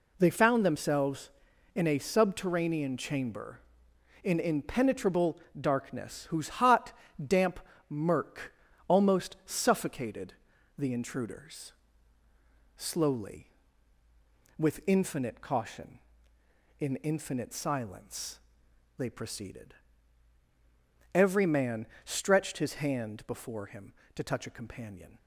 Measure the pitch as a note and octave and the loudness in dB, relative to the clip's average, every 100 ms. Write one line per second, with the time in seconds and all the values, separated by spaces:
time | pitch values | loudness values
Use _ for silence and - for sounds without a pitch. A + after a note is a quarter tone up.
0 | _ _ F3 - A3+ A#3+ F#3+ D3+ - C#3+ | _ _ 4 6 6 6 4 2 0 2
1 | C#3 C3+ - _ _ _ _ - E3+ C#3+ | 0 -4 -14 _ _ _ _ 0 2 0
2 | - A3 G#3+ F3+ F#3 E3+ E3+ D#3+ C#3 B2+ | 2 4 4 2 -2 0 0 0 -2 -4
3 | - C#3+ B2 G#2 A2 A#2 _ _ _ _ | -4 -2 -2 -6 -12 -14 _ _ _ _
4 | _ - G3+ G3+ F3 D3+ - - C4+ C4 | _ -8 -2 0 0 -2 -2 2 2 2
5 | G3+ F3 F3 - - D3 D3 C3+ - B2 | 0 2 2 -2 -16 -4 0 0 -2 -10
6 | G2 - - D#3+ C#3+ - B3+ A#3+ - - | -10 -14 -6 -4 -4 2 6 6 4 -20
7 | - - C#3+ F#3 F#3 - - - _ D3 | -20 -12 2 4 4 -2 -20 -20 _ -2
8 | E3 D#3 - - - _ _ _ - F#3 | 2 2 0 -10 -16 _ _ _ 4 6
9 | G3+ F#3 - - - - - A3 E3 - | 6 4 0 -16 -10 0 2 2 0 -6
10 | A#2 F#2+ F#2 - _ _ _ - C3+ A#2+ | -6 -6 -12 -14 _ _ _ -6 -2 -2
11 | A#2+ - G#2+ - - - - _ _ _ | -4 -4 -4 -8 -14 -18 -18 _ _ _
12 | _ _ _ _ _ _ _ - - F3+ | _ _ _ _ _ _ _ -10 -6 0
13 | D3+ B2+ F#2 G2+ - _ _ _ _ _ | 2 0 -6 -14 -20 _ _ _ _ _
14 | _ _ _ _ _ - D#3 - - F#3+ | _ _ _ _ _ 0 0 0 2 2
15 | F#3 D3+ B2 - - B2+ G#2+ - - - | 2 -2 -4 -6 -2 -2 -2 -12 -16 -20
16 | _ _ _ _ _ _ _ _ D3 C3 | _ _ _ _ _ _ _ _ -4 -2
17 | D3+ D#3 - C3 G#2+ - E3 C#3+ A2 F#2+ | -2 -4 -2 -4 -4 -6 -2 -2 -4 -12
18 | G2+ - - - _ _ _ _ _ - | -14 -12 -12 -14 _ _ _ _ _ -8
19 | B2 - A2+ - G2 - - - _ _ | -8 -6 -10 -8 -12 -14 -20 -20 _ _
20 | _ _ _ _ _ _ _ _ _ _ | _ _ _ _ _ _ _ _ _ _
21 | _ F3 G3 F#3+ F#3+ D3 B2+ A2+ A2+ - | _ 4 4 4 2 2 0 -4 -8 -16
22 | - - - G3 - - D3 - D3+ C3 | -8 -6 4 4 2 -4 -6 -2 -2 -2
23 | G#2+ G#2+ - A#2+ - A2 G2+ G2+ G2 _ | -4 -10 -10 -10 -8 -10 -10 -14 -18 _
24 | _ - - B2+ - - A2+ - A2 F#2 | _ -10 -4 -4 -6 -12 -14 -12 -12 -14
25 | D#2+ - | -18 -20